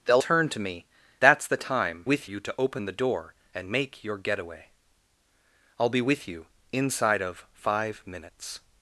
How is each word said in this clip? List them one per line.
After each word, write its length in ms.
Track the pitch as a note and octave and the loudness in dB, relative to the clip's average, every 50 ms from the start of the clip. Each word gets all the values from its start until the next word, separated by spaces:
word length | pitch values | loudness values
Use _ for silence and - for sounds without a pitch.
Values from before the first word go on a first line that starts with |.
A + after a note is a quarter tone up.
| _ | _
They'll 180 | - A#2+ | 6 4
turn 320 | C3 - - E3 E3 D#3+ C#3 | 4 6 4 2 2 2 0
to 80 | - A2 | -2 -4
me, 280 | G2+ F#2+ F2 F2 - _ _ _ _ _ _ _ | -6 -6 -6 -8 -14 _ _ _ _ _ _ _
that's 260 | C3 C3+ D3 - - | 8 8 8 8 2
the 100 | - C#3+ | -2 -2
time 500 | - - - C3+ A#2+ G#2 F2 E2 E2+ E2+ | -4 -2 -4 -2 0 0 -2 -2 -4 0
with 260 | B2 C#3+ C#3+ - | 0 0 0 0
you 160 | - G2 G2+ | -8 -10 -8
to 140 | - - - | -8 -8 -2
open 300 | - C3 C3 - A2+ G#2 | 0 0 0 0 -4 -6
the 60 | G2 | -6
door 420 | F#2+ F#2+ B2+ C3 G#2+ E2+ D#2+ E2+ _ _ _ _ _ | -2 0 0 0 0 0 -4 -8 _ _ _ _ _
and 160 | F#2 F#2 F#2 | -10 -6 -2
make 340 | G#2+ B2+ C#3+ C3+ - - - | -2 -2 -2 -2 -8 -12 -8
your 140 | G#2+ G#2 | -8 -8
getaway. 520 | G2 F#2+ G#2+ G#2 G2 F2 E2+ E2 D#2 - _ _ _ _ _ _ _ _ _ _ _ _ _ _ _ _ _ _ _ _ _ _ - | -4 -2 -4 -2 -2 -4 -10 -14 -16 -18 _ _ _ _ _ _ _ _ _ _ _ _ _ _ _ _ _ _ _ _ _ _ -2
I'll 100 | A#2 A#2+ | 0 2
be 120 | A#2 B2+ | 2 2
with 260 | A#2+ C3 C#3+ C#3 - | 2 2 0 0 -2
you 180 | - F2 E2 D#2+ _ _ _ _ _ | -12 -12 -12 -14 _ _ _ _ _
inside 500 | - C3 C3+ C3+ - - A#2+ G#2+ G#2+ G2 | -4 -2 -2 -2 0 2 2 2 2 2
of 240 | F#2+ F#2 F2 - - _ _ | 0 -6 -8 -12 -20 _ _
five 480 | - - G#2+ G#2 G#2+ A2 A2 G#2+ - _ | -6 -2 -2 0 0 -2 -4 -8 -10 _
minutes." 540 | F#2+ F2+ F2 D#2 F2 _ _ - - - - _ _ _ _ | -14 -14 -14 -16 -18 _ _ -14 -14 -14 -16 _ _ _ _